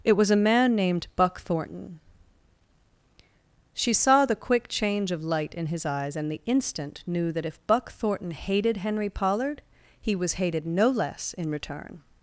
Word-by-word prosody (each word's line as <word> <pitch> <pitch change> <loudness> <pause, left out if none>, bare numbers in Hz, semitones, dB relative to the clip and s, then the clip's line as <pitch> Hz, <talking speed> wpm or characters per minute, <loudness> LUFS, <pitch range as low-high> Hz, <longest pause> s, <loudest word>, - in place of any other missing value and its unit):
"It 220 - +6
was 210 0 +4
a - - +7
man 230 +4 +5
named 180 -4 0
Buck 185 0 +2
Thornton..." 160 - -6 1.7
She 240 - +1
saw 270 +5 +7
the 230 -4 +1
quick 245 +1 0
change 205 -3 -1
of 170 -3 -4
light 160 -1 -2
in 165 -2 -5
his 165 0 -5
eyes 140 0 -3
and 150 0 -3
the 155 - -7
instant 235 - -2
knew 170 -1 -1
that 165 0 -4
if 160 - -9
Buck 225 +3 +2
Thornton 200 -5 -3
hated 200 - -1
Henry 210 +1 -2
Pollard 205 +10 -1 0.4
he 215 -3 -1
was 180 -2 -1
hated 170 -4 -2
no 190 +8 +3
less 230 -8 -3
in 165 -3 -4
return. 150 +2 -9
185 Hz, 170 wpm, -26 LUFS, 165-215 Hz, 1.7 s, a